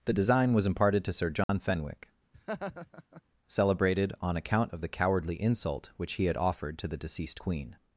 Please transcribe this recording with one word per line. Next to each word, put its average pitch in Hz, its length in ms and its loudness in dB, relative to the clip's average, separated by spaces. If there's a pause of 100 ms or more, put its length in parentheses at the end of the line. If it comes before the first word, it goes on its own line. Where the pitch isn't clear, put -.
The 117 80 0
design 123 400 4
was 104 120 4
imparted 101 400 2
to 92 80 -2
Sir 87 160 0
John 98 300 0
Fenwick, 78 500 -4 (1400)
celebrated 98 760 2
on 87 160 0
account 110 340 0
of 85 80 -8
the 82 80 -4
cowardly 90 540 0
insult 101 560 0
which - 160 -6
he 98 100 0
had 85 140 2
offered 80 400 -2
to 87 100 -6
the 78 80 -4
deceased - 460 -6
Queen. 76 400 -4 (180)